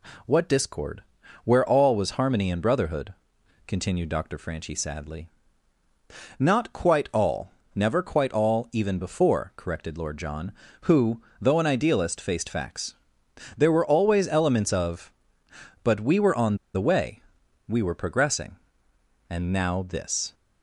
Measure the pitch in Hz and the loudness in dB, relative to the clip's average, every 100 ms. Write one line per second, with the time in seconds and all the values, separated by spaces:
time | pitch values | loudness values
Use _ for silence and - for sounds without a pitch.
0 | - - - 151 170 135 - - 73 - | -20 -18 0 0 2 0 0 -6 -8 -10
1 | _ _ - - - 123 131 135 139 107 | _ _ -20 -10 2 4 6 6 6 4
2 | 95 - 131 120 95 87 107 131 82 78 | -2 0 0 0 0 0 0 0 0 -4
3 | 64 - _ _ _ _ - 92 98 87 | -8 -16 _ _ _ _ -6 -4 -2 -4
4 | 82 80 - - - 80 - 76 - 76 | -2 -4 -4 -10 -10 -10 -8 -8 -6 -8
5 | 76 80 82 _ _ _ _ _ _ _ | -10 -14 -14 _ _ _ _ _ _ _
6 | _ - - - 139 220 233 - 175 151 | _ -20 -20 0 2 2 -2 0 2 2
7 | - 110 95 52 - _ _ - 107 156 | 2 0 0 -2 -10 _ _ -2 0 0
8 | 180 151 135 107 107 113 120 113 101 92 | 0 -2 0 0 0 0 -2 -4 -2 -4
9 | 90 - 180 85 - - 92 80 - 78 | -6 0 2 2 -4 -10 -8 -6 -8 -8
10 | 78 76 80 76 87 - - - - 156 | -8 -6 -8 -6 -8 -12 -20 -8 2 4
11 | 113 117 _ _ 113 160 160 127 151 120 | 4 -2 _ _ 0 2 0 0 2 2
12 | - - - - - 85 65 - - _ | 0 -4 -4 -4 -4 -6 -8 -10 -12 _
13 | _ _ _ - - - 156 165 - 151 | _ _ _ -20 -20 0 2 4 4 4
14 | 208 208 180 156 160 120 101 95 85 85 | 4 4 2 2 2 2 2 0 -2 -4
15 | - _ _ _ _ - - _ - 107 | -14 _ _ _ _ -20 -20 _ 0 0
16 | 113 196 202 120 113 104 _ 95 113 175 | 2 2 2 2 0 0 _ -2 2 0
17 | 65 - _ _ _ _ - 117 92 82 | -2 -10 _ _ _ _ -4 0 0 -2
18 | 87 117 143 - - - _ _ _ _ | -2 0 0 -2 -8 -14 _ _ _ _
19 | _ _ _ 85 87 95 90 92 90 90 | _ _ _ -4 0 0 0 -2 -4 -8
20 | - - - _ _ _ | -4 -6 -6 _ _ _